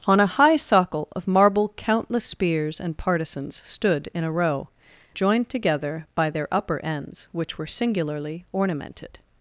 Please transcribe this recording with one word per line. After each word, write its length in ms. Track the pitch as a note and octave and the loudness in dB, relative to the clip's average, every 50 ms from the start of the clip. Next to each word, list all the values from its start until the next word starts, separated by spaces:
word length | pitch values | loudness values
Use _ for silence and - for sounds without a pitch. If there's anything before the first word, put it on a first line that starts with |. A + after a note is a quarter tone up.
| - | 4
On 120 | - G3 G3+ | 4 4 4
a 60 | G3+ | 4
high 300 | F#3 - - C#4+ D#4 D#4+ | 2 4 4 6 6 6
socle 520 | D4+ - - A3 F#3+ F3+ - - D3+ D3+ _ - | 2 2 4 4 4 4 2 -4 -8 -8 _ -10
of 120 | F3+ F3 | -6 -4
marble 460 | G3 F#3 F#3+ G3 G#3 G3 G#3 G#3 G3+ _ | 2 6 6 6 6 6 2 0 0 _
countless 480 | - - - A3 A3+ - _ A#3+ A#3+ - | -6 -2 0 0 0 0 _ -4 -2 0
spears 540 | - - _ G3 F3 E3 D#3 D3+ D3+ D#3 - | -2 -2 _ 0 0 2 0 0 -2 -4 -4
and 180 | - E3+ D#3 | -6 -6 -6
partisans 640 | - - F#3+ F3 E3 D#3+ - - C#3 C#3 - - - - | -4 -2 0 0 0 -2 -4 -6 -8 -8 -8 -10 -12 -8
stood 460 | - - - - G#3 E3+ C#3+ C#3+ - - | -8 -6 0 2 2 2 2 -2 -6 -6
in 100 | F3 E3 | -4 -4
a 80 | D#3+ | -2
row, 380 | D#3 F3 F3 E3 C#3+ C#3 C#3+ - _ _ _ - - - _ _ | 0 0 0 0 0 -2 -6 -10 _ _ _ -20 -20 -20 _ _
joined 380 | _ - F#3+ G3 G#3+ A#3+ A#3+ _ | _ 0 2 2 2 2 0 _
together 580 | - B3 G#3+ F3+ D3+ C#3 D3+ C#3+ D#3 D#3+ D#3 _ _ | -4 -2 0 0 0 0 -2 -6 -6 -6 -10 _ _
by 140 | - D#3+ D#3 | 0 0 0
their 180 | D3 D#3 D3 - | 0 -4 -4 -2
upper 280 | - G3+ - - D#3+ - - | -2 -2 -2 -2 -4 -4 -2
ends, 420 | D#3+ D#3 C#3+ C3+ - - - - _ - | -4 -4 -4 -6 -10 -12 -14 -14 _ -6
which 240 | E3+ D#3+ - - | -6 -6 -6 -6
were 100 | - D#3 | -10 -6
singularly 800 | D#3 - - A#3+ A#3+ G#3+ F#3 D#3+ D3 D3+ D3 D3 D3+ D#3 F3 F3+ _ - | -6 -2 -2 0 0 0 0 -2 -2 -4 -6 -6 -8 -8 -10 -12 _ -2
ornamented. 680 | F#3+ G3 G3 E3 C#3+ - - - - - - - - _ _ _ _ | 0 0 0 0 -4 -6 -10 -14 -14 -16 -16 -18 -20 _ _ _ _